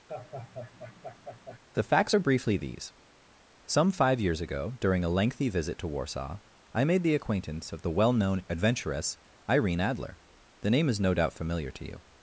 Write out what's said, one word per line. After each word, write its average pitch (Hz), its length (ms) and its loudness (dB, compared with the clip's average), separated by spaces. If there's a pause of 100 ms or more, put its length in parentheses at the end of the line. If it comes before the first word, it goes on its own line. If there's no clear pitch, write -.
(1800)
"The 110 80 2
facts 180 320 2
are 208 60 4
briefly 127 360 2
these: 67 360 -8 (720)
Some 175 240 2
five 131 300 2
years 85 200 2
ago, 82 400 -4
during 92 240 4
a 85 60 2
lengthy 107 400 2
visit 85 300 -2
to 90 80 -6
Warsaw, 69 500 -6 (340)
I 117 120 0
made 175 180 2
the 160 140 2
acquaintance 92 560 -4
of 80 100 -10
the 87 80 0
well 104 220 4
known 98 360 2
adventuress 85 720 -2 (320)
Irene 104 300 2
Adler. - 400 -4 (400)
The 104 100 0
name 147 180 2
is 104 120 0
no 92 160 4
doubt 82 180 2
familiar 80 380 -4
to - 140 -12
you." - 140 -10 (240)